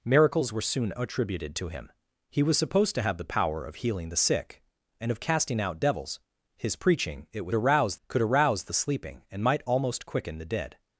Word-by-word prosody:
Miracles 145 Hz, +1 st, +5 dB
were 110 Hz, 0 st, -3 dB
soon 115 Hz, -3 st, 0 dB
attributed 100 Hz, -, -4 dB
to -, -, -3 dB
him: -, -, -11 dB, 0.4 s
he 145 Hz, -, +1 dB
was 150 Hz, 0 st, +4 dB
supposed 195 Hz, +6 st, +3 dB
to 125 Hz, -, 0 dB
have 100 Hz, -5 st, 0 dB
the -, -, -5 dB
power 80 Hz, 0 st, -1 dB
of -, -, -12 dB
healing 95 Hz, -9 st, -3 dB
the 85 Hz, -, -9 dB
sick -, -, +2 dB, 0.4 s
and 115 Hz, +1 st, -2 dB
of 115 Hz, -, -5 dB
casting 140 Hz, -5 st, +1 dB
out 90 Hz, -5 st, -3 dB
devils; -, -, -1 dB, 0.4 s
his -, -, -2 dB
preaching, 80 Hz, -, +1 dB
it 110 Hz, -, -5 dB
was -, -, -3 dB
arouse, 120 Hz, -4 st, +3 dB
could 130 Hz, -, -1 dB
arouse 120 Hz, -4 st, +3 dB
the 85 Hz, -, -5 dB
sleeping 140 Hz, +6 st, -1 dB
and 100 Hz, +2 st, -7 dB
might 130 Hz, +5 st, +3 dB
almost 125 Hz, 0 st, 0 dB
quicken 85 Hz, -2 st, -5 dB
the 80 Hz, -, -10 dB
dead. -, -, -5 dB
120 Hz, 200 wpm, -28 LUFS, 95-140 Hz, 0.4 s, Miracles